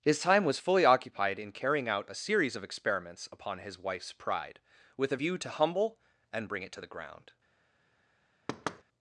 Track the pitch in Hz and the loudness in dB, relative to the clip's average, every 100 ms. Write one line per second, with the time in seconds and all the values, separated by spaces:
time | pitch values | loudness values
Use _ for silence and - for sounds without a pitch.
0 | 147 147 175 202 170 131 - 190 143 127 | 2 2 4 4 4 0 2 6 8 6
1 | 120 - 98 98 104 - 131 151 120 101 | 4 -2 -2 -2 -10 -4 0 0 2 0
2 | 101 98 - 208 139 107 98 - 117 95 | -2 -10 -2 0 0 -2 -10 -4 0 0
3 | 87 87 - - - 92 98 90 92 92 | -4 -16 -16 -10 -8 -8 -10 -8 -6 -6
4 | - - - 90 73 - _ - - - | -10 -8 -2 -2 -4 -16 _ -20 -20 -4
5 | 135 131 160 180 160 - 156 175 220 - | -2 0 -2 -2 -6 2 2 2 -2 -4
6 | _ _ _ 113 101 98 95 - 87 85 | _ _ _ -8 -6 -6 -8 -12 -12 -12
7 | 76 80 - _ _ _ _ _ _ _ | -12 -16 -20 _ _ _ _ _ _ _
8 | _ _ _ _ - - - - _ _ | _ _ _ _ -12 -8 -10 -10 _ _